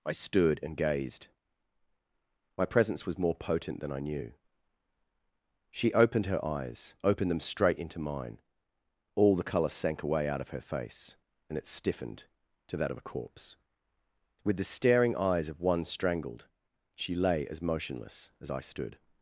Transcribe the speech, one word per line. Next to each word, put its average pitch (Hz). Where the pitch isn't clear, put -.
I 78
stood 82
and 78
gazed. 71
"My 92
presence 107
was 90
more 85
potent -
than 73
I 69
knew. 71
She -
opened 113
her 95
eyes 69
opened 98
them 82
straight -
into 82
mine. 69
All 101
the 87
colour 80
sank 78
away 76
out 71
of -
her 69
face, -
and 78
it -
stiffened -
to -
that 76
of 64
a -
corpse. -
With 101
the 85
staring 123
eyes 87
of 76
one 85
strangled, 80
she -
lay 87
as 80
motionless 76
as 71
I 67
stood. 67